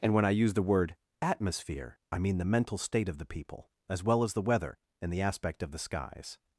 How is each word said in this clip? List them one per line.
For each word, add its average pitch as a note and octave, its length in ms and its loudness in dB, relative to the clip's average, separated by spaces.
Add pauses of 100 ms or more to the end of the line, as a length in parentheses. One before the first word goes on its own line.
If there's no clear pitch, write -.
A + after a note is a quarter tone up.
And A2 120 4
when G#2+ 120 6
I G2 60 4
use G#2+ 220 4
the G2+ 80 2
word F2+ 360 2 (240)
"atmosphere" E2 760 -4 (140)
I F2 80 -2
mean F#2+ 200 2
the F2 60 0
mental A2 340 2
state A2 300 -2
of D#2 100 -6
the - 80 -10
people - 440 -12 (180)
as F2+ 140 -2
well A#2 220 4
as G#2+ 100 -2
the G#2 80 0
weather G2+ 340 0 (240)
and F2 120 -4
the F#2 100 0
aspect F#2+ 400 -2
of D#2+ 100 -6
the D#2 60 -10
skies. - 600 -10 (200)